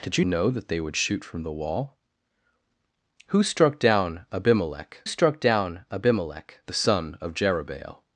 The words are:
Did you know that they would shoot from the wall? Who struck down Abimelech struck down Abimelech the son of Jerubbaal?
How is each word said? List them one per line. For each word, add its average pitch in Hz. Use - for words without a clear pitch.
Did -
you 175
know 90
that 123
they 85
would 78
shoot -
from 82
the 80
wall? 80
Who 202
struck 151
down 92
Abimelech 92
struck 151
down 98
Abimelech 95
the -
son 85
of 85
Jerubbaal? 80